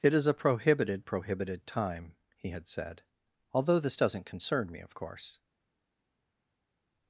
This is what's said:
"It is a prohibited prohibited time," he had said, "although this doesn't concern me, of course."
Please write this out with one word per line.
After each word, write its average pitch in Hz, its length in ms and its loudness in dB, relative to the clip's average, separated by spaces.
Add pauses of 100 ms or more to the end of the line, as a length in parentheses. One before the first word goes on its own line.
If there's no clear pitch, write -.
"It 147 140 6
is 147 100 4
a 147 80 6
prohibited 131 720 2
prohibited 92 600 -4
time," 85 480 -4 (200)
he - 140 -8
had 85 180 -8
said, 85 360 -8 (480)
"although 160 280 4
this 143 180 -2
doesn't 104 260 2
concern 101 480 -4
me, 78 80 -12
of 87 140 -20
course." - 460 -12 (1700)